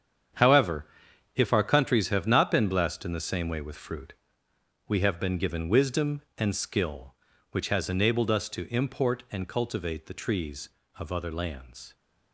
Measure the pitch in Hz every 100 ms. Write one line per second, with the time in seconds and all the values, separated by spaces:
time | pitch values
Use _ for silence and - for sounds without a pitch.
0 | _ _ _ - 127 143 98 76 - -
1 | - _ _ - 113 110 104 147 135 117
2 | 95 101 92 123 180 151 101 92 82 -
3 | 90 85 - 92 82 80 73 76 - 78
4 | 71 - _ _ _ _ _ _ _ 104
5 | 98 87 92 90 90 82 80 117 139 139
6 | 147 143 _ - 107 98 - 107 85 69
7 | 65 _ _ _ _ 98 - 101 87 92
8 | 107 117 107 107 - - 85 120 135 -
9 | 127 123 - 98 90 120 120 104 85 80
10 | - - - 101 78 69 - _ _ -
11 | 78 87 82 80 87 69 62 - - _
12 | _ _ _